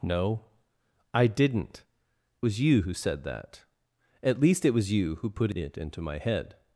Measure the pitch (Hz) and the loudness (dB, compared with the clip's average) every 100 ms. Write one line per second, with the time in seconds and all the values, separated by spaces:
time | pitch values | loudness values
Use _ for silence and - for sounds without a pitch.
0 | 87 87 95 110 _ _ _ _ _ _ | -2 0 0 -4 _ _ _ _ _ _
1 | _ 117 123 104 139 113 - - _ _ | _ 2 2 4 2 0 -6 -14 _ _
2 | _ _ _ _ 120 104 151 127 90 87 | _ _ _ _ -4 0 2 4 2 -2
3 | 98 73 69 57 - - _ _ _ _ | -4 -4 -8 -10 -12 -20 _ _ _ _
4 | _ _ 127 123 151 185 151 117 98 104 | _ _ -2 4 4 4 4 2 2 0
5 | 85 80 113 - 110 92 71 - 76 - | 0 -2 -6 -2 -2 -2 -6 -8 -10 -8
6 | 82 76 117 98 - - _ | -8 -6 -4 -4 -6 -18 _